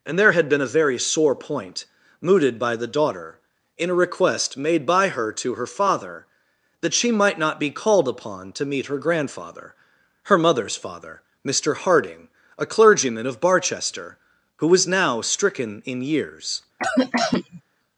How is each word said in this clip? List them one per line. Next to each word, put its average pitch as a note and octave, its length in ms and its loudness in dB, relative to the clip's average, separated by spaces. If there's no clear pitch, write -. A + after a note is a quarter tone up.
And D#3 120 -4
there G#3 140 6
had E3 180 4
been C#3+ 140 2
a C3 60 0
very C#3 300 2
sore C#3+ 380 2
point G2+ 500 -10
mooted D3 360 2
by A#2 180 -2
the A#2 120 -6
daughter G#2+ 520 -4
in E3+ 120 -4
a F3+ 60 0
request F3 600 0
made D#3 280 0
by F3+ 240 2
her A#2 220 -4
to A#2 240 -6
her A#2+ 120 -6
father A#2 600 -4
that E3 120 -2
she A#3+ 180 0
might G3+ 280 2
not D3+ 200 -2
be D3 100 -2
called F3+ 380 2
upon G2 460 -10
to D3 120 -6
meet C#3 200 -4
her C#3+ 120 -6
grandfather, B2+ 760 -6
her G3 140 4
mother's D3+ 400 2
father, E2+ 440 -16
Mister C#3 300 -2
Harding, G2+ 540 0
a D3 80 -4
clergyman C#3+ 600 4
of B2+ 160 -6
Barchester, G2 760 -2
who D3+ 100 -2
was F3 200 4
now E3 340 0
stricken A2+ 640 -4
in B2+ 160 -6
years. G#2 640 -6